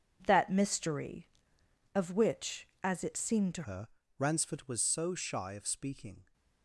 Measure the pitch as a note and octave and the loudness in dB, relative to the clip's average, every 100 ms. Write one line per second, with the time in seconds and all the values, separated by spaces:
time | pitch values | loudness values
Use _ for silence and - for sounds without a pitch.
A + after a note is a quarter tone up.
0 | _ _ - F#3 - F#3+ G3+ - E3 C#3+ | _ _ 6 6 6 2 2 0 -2 -4
1 | C3+ - - _ _ _ _ _ _ G3 | -6 -12 -16 _ _ _ _ _ _ -2
2 | F3 F#3 G#3 - - - - _ F#3+ F3+ | 0 4 4 2 -6 -10 -14 _ -2 0
3 | - - - A3 F#3+ E3+ B2 F#2 A2 - | -2 -4 0 2 2 -2 -6 -8 -10 -16
4 | _ _ C#3 D#3+ - D#3 - A2+ - - | _ _ 0 2 -2 -6 -6 -2 0 0
5 | E3+ F3+ - B2 F#2 G2+ - - C#3 C#3 | -2 -2 -4 -4 -6 -6 -6 -6 -6 -8
6 | A2 F#2 - _ _ _ | -12 -16 -20 _ _ _